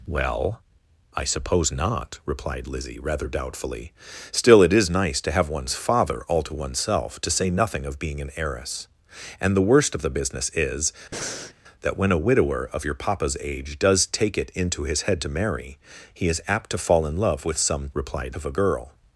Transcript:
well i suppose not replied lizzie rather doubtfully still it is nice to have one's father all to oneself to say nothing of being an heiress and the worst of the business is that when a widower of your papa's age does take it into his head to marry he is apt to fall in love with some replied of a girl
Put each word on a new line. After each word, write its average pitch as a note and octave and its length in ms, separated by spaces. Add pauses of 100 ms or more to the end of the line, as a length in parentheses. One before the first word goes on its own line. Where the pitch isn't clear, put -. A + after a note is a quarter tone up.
well C2+ 560 (500)
i D2 120
suppose D#2 460
not - 540
replied C2+ 400
lizzie B1+ 320
rather C#2 300
doubtfully B1+ 680 (380)
still A2 320
it E2 100
is G#2 160
nice F2+ 320
to - 100
have E2 160
one's D2 280
father D#2+ 480
all E2 180
to D#2 140
oneself C#2 640
to - 100
say F#2 220
nothing F2 340
of C#2 140
being D2 200
an C#2 160
heiress C#2+ 520 (520)
and G2 160
the F#2+ 120
worst C#3+ 260
of D2+ 80
the C#2+ 80
business C2+ 460
is C#2 360 (920)
that - 140
when G2 140
a E2+ 80
widower D2 540
of D2 120
your C#2+ 100
papa's D#2 440
age C#2+ 400
does G2 280
take - 300
it C#2+ 140
into F2 320
his D2 200
head F2+ 180
to D2 80
marry C#2 500 (340)
he - 140
is E2 220
apt G2+ 220
to G#2 80
fall E2 280
in D2+ 100
love F2+ 280
with D#2 120
some C#2 360
replied C2 420
of - 100
a C#2 60
girl C#2+ 420 (240)